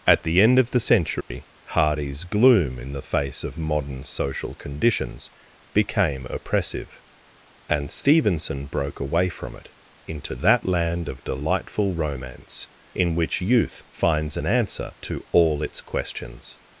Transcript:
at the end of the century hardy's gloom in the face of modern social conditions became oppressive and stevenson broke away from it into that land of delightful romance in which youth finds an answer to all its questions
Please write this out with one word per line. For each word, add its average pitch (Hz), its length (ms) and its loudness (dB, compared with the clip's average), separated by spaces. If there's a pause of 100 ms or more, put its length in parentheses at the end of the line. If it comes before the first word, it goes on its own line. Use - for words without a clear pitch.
at 87 180 4
the 85 180 4
end 123 160 6
of 127 140 2
the - 80 2
century - 680 0 (200)
hardy's 73 580 0
gloom 101 540 4
in 65 120 -6
the 69 120 -6
face 71 400 -2
of 73 140 -6
modern 73 460 -2
social 69 520 -4
conditions 69 760 -2 (440)
became 82 560 0
oppressive - 720 -4 (680)
and 73 200 0
stevenson 95 760 2
broke 71 340 -4
away 82 300 0
from 58 260 -8
it - 140 -16 (380)
into 73 280 -6
that 90 300 2
land 85 420 0
of 65 160 -8
delightful 87 720 -2
romance 69 720 -6 (280)
in 87 200 2
which 82 260 0
youth 98 460 2
finds 78 480 0
an 71 120 -2
answer 98 560 -2
to - 280 -6
all 80 300 4
its - 180 -4
questions - 800 -8 (220)